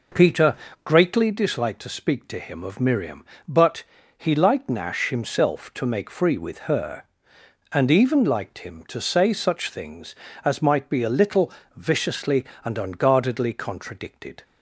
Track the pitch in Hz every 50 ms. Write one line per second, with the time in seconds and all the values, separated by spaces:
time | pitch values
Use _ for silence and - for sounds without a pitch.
0 | _ _ - - 175 175 127 - 160 147 - - - - - _ _ - 156 165
1 | 185 175 - 233 226 220 202 220 214 185 - - 120 113 101 _ - - - -
2 | _ - 143 - _ - - 92 - - 90 82 87 98 98 117 123 127 123 104
3 | 87 80 76 73 - _ - - _ - 135 160 165 156 - - - _ _ _
4 | _ _ _ _ - 160 151 147 165 202 269 262 - - 123 104 87 87 87 -
5 | - - 135 120 113 - - - 151 98 76 - - - _ - 139 123 117 104
6 | - - - - 180 175 139 90 82 85 82 - - - 151 110 76 76 71 -
7 | - _ _ _ _ _ _ - - _ _ _ _ _ - 147 131 127 151 190
8 | 247 262 311 285 233 156 120 107 98 - _ - - 90 82 82 - - - 120
9 | - - - 175 185 233 208 - - 185 170 - - - - - 85 76 78 85
10 | - - - - - - - - - 147 135 - 156 147 147 143 135 _ 151 127
11 | 117 110 120 147 208 202 - 196 175 - - - _ _ _ - 87 - 156 -
12 | - - - - - 147 143 131 127 - - - - 113 110 110 98 92 90 -
13 | - 135 135 131 127 127 117 - 123 117 110 - - - 95 90 - - 104 -
14 | - - _ _ - 69 - - - _ _ _